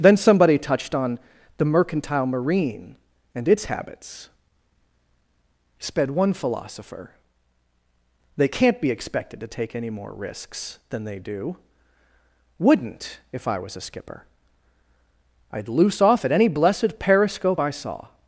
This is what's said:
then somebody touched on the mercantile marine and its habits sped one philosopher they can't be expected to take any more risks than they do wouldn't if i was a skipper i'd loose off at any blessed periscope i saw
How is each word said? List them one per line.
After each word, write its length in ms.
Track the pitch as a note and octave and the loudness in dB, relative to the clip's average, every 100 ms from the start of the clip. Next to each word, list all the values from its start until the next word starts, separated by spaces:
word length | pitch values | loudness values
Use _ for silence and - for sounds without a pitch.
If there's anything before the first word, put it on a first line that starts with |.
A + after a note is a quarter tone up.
then 160 | F#3 G3+ | 8 8
somebody 400 | - G3+ E3+ C#3+ | 6 6 6 4
touched 380 | - C3 - | 2 -4 -2
on 240 | C#3+ B2+ A#2+ _ _ _ - | -4 -2 -6 _ _ _ -4
the 60 | |
mercantile 600 | D3+ D#3+ E3+ D#3 - D3 | 0 2 2 -2 -2 -2
marine 720 | C3 B2+ C3 F#3+ D3 G#2 F2+ - _ _ _ | -2 -2 0 0 0 -6 -16 -20 _ _ _
and 120 | - D#3 | -4 2
its 180 | G#3 | 2
habits 640 | - A#2 - - - - - _ _ _ _ _ _ _ _ _ _ _ _ _ _ _ | 2 -6 -8 -14 -18 -20 -20 _ _ _ _ _ _ _ _ _ _ _ _ _ _ _
sped 320 | - E3+ C3+ | -6 -2 -2
one 240 | D3 G3 | 0 0
philosopher 800 | F3+ C3+ G#2+ G2+ - G2+ F2+ - _ _ _ _ _ _ _ _ _ _ _ _ | 0 -4 -6 -8 -16 -16 -16 -18 _ _ _ _ _ _ _ _ _ _ _ _
they 120 | - C#3 | -2 -2
can't 340 | - B3 A#3+ | 2 2 2
be 80 | D3 | -4
expected 500 | A2+ - B2+ - - | -4 -4 -6 -6 -14
to 60 | A2+ | -12
take 280 | - A2+ | -8 -8
any 160 | A#2+ A#2 | -6 -8
more 240 | G#2+ G#2 | -8 -12
risks 640 | G2+ G2+ - - - - - _ | -10 -10 -10 -14 -14 -14 -18 _
than 140 | A2+ | -8
they 160 | G#2+ G2 | -8 -10
do 400 | G2 G2+ B2+ F3+ _ _ _ _ _ _ _ _ _ _ | -8 -8 -8 -10 _ _ _ _ _ _ _ _ _ _
wouldn't 600 | G3 C4 A#2 - - - _ | 4 4 2 -12 -16 -16 _
if 160 | B2+ - | -6 -4
i 120 | G2 | -4
was 180 | F#2+ - | -6 -12
a 40 | |
skipper 440 | - - - - _ _ _ _ _ _ _ _ _ _ _ _ _ | -14 -16 -14 -18 _ _ _ _ _ _ _ _ _ _ _ _ _
i'd 160 | A2 A2 | -10 -4
loose 340 | A#2+ G3+ - | 2 2 4
off 240 | G3 A#3+ | 4 4
at 60 | E3+ | 2
any 160 | D#3+ A3+ | 4 2
blessed 500 | D3 E3 G3+ A3 - | 4 2 2 -2 -2
periscope 640 | - G3 G#3 - F#3 F3 | 2 4 4 0 -2 0
i 120 | D3 | -2
saw 360 | C#3 A2+ D2+ - _ | -4 -10 -10 -14 _